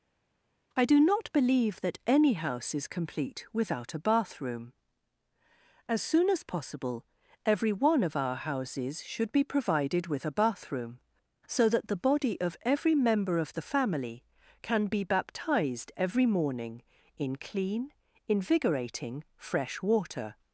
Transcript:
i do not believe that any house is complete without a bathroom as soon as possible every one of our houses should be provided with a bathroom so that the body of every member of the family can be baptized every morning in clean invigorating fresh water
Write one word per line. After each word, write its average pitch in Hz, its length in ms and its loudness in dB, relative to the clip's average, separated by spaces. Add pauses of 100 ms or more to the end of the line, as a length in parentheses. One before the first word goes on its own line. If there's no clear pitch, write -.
(720)
i 254 120 2
do 285 160 6
not 392 320 4
believe 247 480 2
that - 260 -4
any 285 280 6
house 151 420 -4
is 143 120 -4
complete - 640 -6
without 160 440 -4
a 151 40 -4
bathroom 127 720 -2 (1120)
as 233 120 -2
soon 349 300 2
as 381 140 0
possible 131 640 -6 (380)
every 214 300 0
one 269 300 2
of 156 120 -2
our 131 200 0
houses 135 680 -4
should - 280 -4
be 277 120 2
provided 175 640 0
with 156 200 -4
a 151 60 -2
bathroom 127 680 -2 (480)
so 226 220 2
that 220 180 0
the 202 80 -2
body 262 440 0
of 175 220 -2
every 294 320 2
member 214 460 2
of 156 140 -2
the 156 100 -4
family 147 600 -2 (380)
can 220 240 0
be 202 180 -2
baptized 185 920 -2
every 202 300 2
morning 127 560 -2 (340)
in 131 180 0
clean 208 560 -4 (360)
invigorating 156 960 0 (140)
fresh - 440 -4
water 165 540 -2 (180)